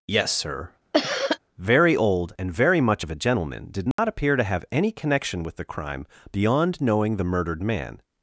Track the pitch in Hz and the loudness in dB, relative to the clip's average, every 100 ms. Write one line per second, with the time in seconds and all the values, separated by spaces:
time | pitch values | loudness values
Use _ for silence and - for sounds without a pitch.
0 | - 104 - - 78 69 - _ _ 294 | 2 0 2 -2 -4 -8 -10 _ _ 0
1 | - 539 539 - _ - 92 131 170 147 | 0 -4 -2 -4 _ -8 2 4 6 4
2 | 107 92 87 - 92 85 143 180 120 107 | 2 2 -2 -4 -6 0 2 4 2 2
3 | 76 76 120 120 76 57 - 95 95 165 | -2 -2 0 0 -2 -6 -8 -4 -2 -2
4 | 220 - 147 139 98 90 - 135 214 - | -2 0 0 2 2 -2 -2 0 0 -2
5 | 151 139 - 90 80 - 80 - 73 67 | -2 0 -2 -6 -6 -8 -10 -8 -8 -8
6 | - - - 98 104 135 175 175 131 107 | -10 -18 -8 0 2 2 0 0 2 2
7 | 107 104 90 90 85 82 101 104 58 64 | 2 0 0 0 0 -2 -2 -4 -6 -12
8 | _ _ | _ _